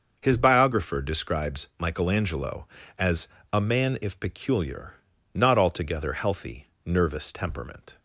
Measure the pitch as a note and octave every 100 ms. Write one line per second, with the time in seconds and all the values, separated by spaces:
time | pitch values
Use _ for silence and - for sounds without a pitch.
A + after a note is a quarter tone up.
0 | _ _ C3+ A#2+ C3 B2+ C3 A2+ - C#2+
1 | C#2 D#2 - E2 D2 C#2 - _ E2+ E2+
2 | F2 G#2 G2+ D2+ C2+ - - - - -
3 | F#2 E2 - - _ G#2 G#2 B2 C3 C3
4 | G#2 - G2 - - A#2+ D2 A#1+ - -
5 | _ _ _ F2+ B2+ A#2 F2+ - D#2 D#2+
6 | D2+ - G#2 G2 - A1+ - _ - F2+
7 | E2 D2 - - E2+ - B1 - - -